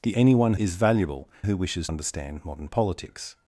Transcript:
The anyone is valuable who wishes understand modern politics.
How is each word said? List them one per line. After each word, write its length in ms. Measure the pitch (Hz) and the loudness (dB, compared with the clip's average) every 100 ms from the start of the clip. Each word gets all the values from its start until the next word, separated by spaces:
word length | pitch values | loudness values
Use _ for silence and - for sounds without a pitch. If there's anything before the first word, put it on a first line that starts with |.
The 140 | 120 | -2
anyone 400 | 110 127 123 117 | 4 6 6 4
is 220 | 101 101 87 | 2 0 2
valuable 520 | 110 113 82 69 - _ | 4 4 0 -4 -12 _
who 160 | 101 98 | -2 -2
wishes 320 | 90 90 80 | -2 -4 -4
understand 560 | 78 78 - 71 76 | -6 -6 -8 -8 -10
modern 220 | 78 73 76 | -10 -10 -4
politics. 720 | - 104 87 - - - - _ | -2 -2 -4 -12 -16 -16 -18 _